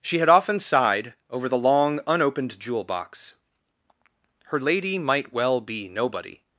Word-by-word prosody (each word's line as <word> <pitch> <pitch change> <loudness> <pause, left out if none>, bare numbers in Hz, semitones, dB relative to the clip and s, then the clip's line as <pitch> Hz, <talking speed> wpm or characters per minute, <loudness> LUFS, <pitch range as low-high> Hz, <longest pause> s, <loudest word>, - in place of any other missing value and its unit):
She 170 - -1
had 165 -1 +2
often 200 +4 +6
sighed 125 - +1 0.2
over 125 +1 -5
the 130 0 0
long 145 +4 +3
unopened 140 - 0
jewel 115 +3 -5
box. - - -9 1.1
Her 150 - -3
lady 190 +7 0
might 140 -6 -1
well 125 +1 0
be 110 -3 -9
nobody. 125 +7 -6
135 Hz, 145 wpm, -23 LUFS, 120-160 Hz, 1.1 s, often